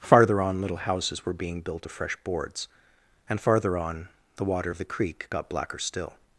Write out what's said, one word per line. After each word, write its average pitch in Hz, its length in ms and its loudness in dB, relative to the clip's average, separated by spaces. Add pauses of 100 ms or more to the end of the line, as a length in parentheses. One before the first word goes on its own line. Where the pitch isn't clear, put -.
Farther 110 400 8
on 95 200 0
little 92 200 -4
houses 90 460 -4
were 92 60 -4
being 87 280 -6
built 82 260 -10
of - 80 -12
fresh - 260 -8
boards, - 520 -6 (600)
and 107 100 -2
farther 104 380 2
on 82 300 -6 (280)
the 101 80 -4
water 90 260 -2
of 82 80 -6
the 90 80 -8
creek - 440 -6
got - 200 -6
blacker - 300 -6
still. - 380 -8 (220)